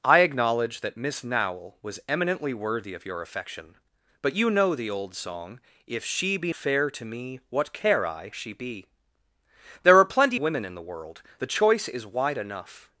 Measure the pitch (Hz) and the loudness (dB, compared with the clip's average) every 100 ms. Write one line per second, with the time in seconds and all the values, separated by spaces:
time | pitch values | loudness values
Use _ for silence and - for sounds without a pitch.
0 | 127 165 175 135 117 117 117 - 110 - | 8 6 6 4 2 2 -2 -4 -8 -6
1 | 139 - 120 120 98 90 90 _ 107 95 | -6 -6 -2 0 0 -4 -12 _ -12 -10
2 | - 156 175 185 143 117 107 113 98 87 | -4 -2 0 -2 -4 -4 -4 -4 -6 -10
3 | 95 87 82 95 90 - 80 95 _ _ | -8 -10 -8 -10 -10 -14 -16 _ _ _
4 | _ _ 139 175 233 202 190 135 113 101 | _ _ -4 0 0 2 2 0 -2 -4
5 | 98 92 95 87 85 123 _ _ - 117 | -6 -8 -10 -10 -10 -14 _ _ -8 -8
6 | - - 185 196 175 156 143 139 147 - | -4 -4 -2 -2 -4 -4 -2 0 -2 -4
7 | 113 117 127 131 _ 131 147 - 214 160 | -10 -10 -12 -14 _ -4 -4 -2 0 2
8 | 87 80 82 - 113 101 123 107 - _ | 0 -6 -12 -12 -14 -10 -10 -10 -16 _
9 | _ _ _ _ _ _ - - 175 190 | _ _ _ _ _ _ -20 4 10 10
10 | 190 - 277 247 151 147 95 90 85 85 | 10 4 4 2 -2 -2 -6 -10 -12 -12
11 | 80 82 - - - - 214 226 - 123 | -12 -16 -20 -10 -6 2 4 4 0 -8
12 | 107 117 143 135 104 98 - - - _ | -6 -2 -2 -2 -8 -10 -12 -20 -20 _